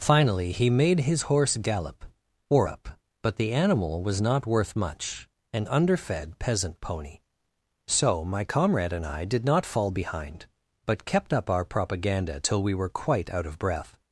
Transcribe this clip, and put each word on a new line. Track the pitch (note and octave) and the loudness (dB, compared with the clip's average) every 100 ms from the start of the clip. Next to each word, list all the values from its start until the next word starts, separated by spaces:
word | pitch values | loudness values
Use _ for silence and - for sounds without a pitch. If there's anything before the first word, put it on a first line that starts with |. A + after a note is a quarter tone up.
Finally | - D3+ C#3 F#2+ F2 | 6 6 6 2 -2
he | F2 B2 | 2 2
made | B2 D#3+ F3+ | 4 4 4
his | C3 E3 | 2 0
horse | - C#3+ C#3 A2+ | 2 2 2 2
gallop; | G#2+ G#2 D#2+ - - _ _ _ _ | 0 -2 -4 -10 -18 _ _ _ _
or | C#3+ | 4
up | F#2+ - - - _ _ | 4 -2 -14 -16 _ _
but | A2+ | -4
the | - A2 | 0 0
animal | B2+ G3 C#3+ E2+ E2 | 2 2 2 0 -2
was | G2 G2 | -2 0
not | G#2+ C3+ A#2 | 2 2 2
worth | A2+ G2 | 0 2
much | - F2+ - - - - _ _ | -2 -4 -4 -10 -10 -16 _ _
an | A2+ G#2+ | -6 0
underfed | C#3 F3 F#3 - F#2+ E2+ - | 2 2 0 -2 -6 -6 -6
peasant | - G#2+ F2+ E2 | -2 0 -2 -6
pony | - E2+ D2 - _ _ _ _ _ _ - | -8 -6 -8 -16 _ _ _ _ _ _ -4
so | - C3+ F2 | 2 2 2
my | E2+ G2 | -2 -4
comrade | G#2 C#3 F#3+ C#3+ F2 | -2 2 2 2 0
and | E2+ | -2
I | D#2 D2+ | -4 -6
did | F2+ A#2+ | -2 -2
not | B2 D#3+ | 2 0
fall | - A2+ G2+ | 0 -2 0
behind, | F#2+ F2 E2 D2 D#2+ - _ _ _ | -2 -4 -6 -8 -14 -20 _ _ _
but | - G#2+ | -4 -4
kept | - G3 - | 0 -2 0
up | C#3 - | -2 0
our | F2+ | -2
propaganda | F2 A2 F2+ F#2 G2 F#2+ F2+ C#2+ | 0 -4 -2 -2 0 0 -2 -4
till | - G#2 | -2 0
we | G2+ | 0
were | F#2+ F#2 | -2 -4
quite | - - A#2+ E2+ | -4 -2 -2 0
out | F2+ D#2 | -4 -4
of | D#2 | -4
breath.' | F#2+ D#2 - _ _ | -2 -2 -6 _ _